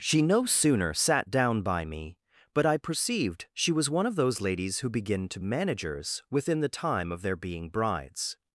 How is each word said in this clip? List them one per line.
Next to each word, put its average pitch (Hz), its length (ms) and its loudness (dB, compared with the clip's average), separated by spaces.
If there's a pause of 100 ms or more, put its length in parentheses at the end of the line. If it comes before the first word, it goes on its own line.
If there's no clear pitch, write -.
She 156 200 4
no 208 240 4
sooner 95 480 4
sat 147 340 2
down 120 320 2
by 90 240 0
me 78 320 -10 (380)
but 147 100 4
I 156 120 4
perceived 156 760 -2
she - 180 0
was 156 180 2
one 180 180 0
of 240 80 -4
those 127 260 2
ladies 95 380 -2
who 127 100 -4
begin 98 400 -2
to - 140 -10
managers 101 880 -4
within 156 300 0
the 143 140 -2
time 98 360 -2
of 87 120 -6
their 95 140 0
being 85 320 -6
brides. 87 680 -4 (180)